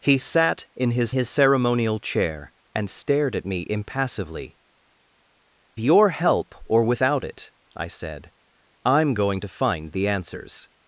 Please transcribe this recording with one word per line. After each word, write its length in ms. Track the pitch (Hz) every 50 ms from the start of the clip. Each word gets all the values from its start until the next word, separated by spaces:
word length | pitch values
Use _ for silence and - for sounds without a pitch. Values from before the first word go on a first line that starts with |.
He 160 | - 147 139
sat 480 | 131 - - - 165 165 165 165 - - _ _
in 160 | - 127 120
his 200 | 120 123 120 113
his 180 | 123 131 123 -
ceremonial 720 | - - 139 135 139 131 123 120 120 120 117 110 110 107
chair 520 | - - - 110 95 82 78 76 71 - _ _ _ _ _
and 160 | 110 107 98
stared 460 | - - - - 139 147 151 131 107
at 100 | 92 -
me 200 | 98 95 90 87 -
impassively. 880 | 104 107 104 - - 135 135 127 - - 92 78 80 76 76 78 _ _ _ _ _ _ _ _ _ _ _ _ _ _ _ _ _ _ _ _ _ _ _ _ _ 110
"Your 300 | 110 131 165 202 214 190
help 440 | 156 - 170 175 120 90 82 _ - - -
or 160 | - 110 117
without 420 | 113 113 123 - 127 135 147 135 -
it," 280 | 78 - - - - _ _ _ _ _
I 100 | 82 82
said, 460 | 85 - - - 80 78 73 - - _ _ _ _ _ _ _ _ _ _ _
"I'm 300 | 127 135 151 160 147 123
going 260 | 104 101 101 98 95
to 160 | 104 95 -
find 360 | - 135 120 90 80 78 80
the 160 | 80 95 95 101
answers." 600 | 101 95 90 - - - - - - - - _ _ _ _